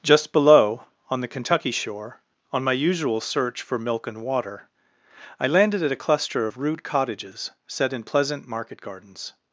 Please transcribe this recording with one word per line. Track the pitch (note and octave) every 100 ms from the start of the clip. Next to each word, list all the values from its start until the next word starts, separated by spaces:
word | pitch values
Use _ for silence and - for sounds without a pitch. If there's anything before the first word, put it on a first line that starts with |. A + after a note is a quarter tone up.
Just | - D3 -
below, | D#3 D3 D3+ G#2+ A#2+ - _ _
on | B2+
the | B2
Kentucky | C3+ A#2+ E3+ C3+
shore, | - A#2 G#2 G#2+ - _ _ _
on | C3
my | C3
usual | C3 D#3 F3+ D3 A2+
search | - D3 B2 -
for | - A#2+
milk | A#2 A2+ -
and | A2+
water, | A#2+ C3 G2+ G2+ - _ _ _ _ - - -
I |
landed | C3 F3 G#3 G3+
at | D#3
a |
cluster | C3+ - D3+ - B2+
of | A2 B2
rude | D3 D#3
cottages | - C#3+ B2+ G2+ G2 G2 - _ -
set | - C3
in | B2+
pleasant | A2 D3 C#3 D3 C#3+
market | A2+ A2+ A2+
gardens. | A2 F#2+ G2 F#2 - _ _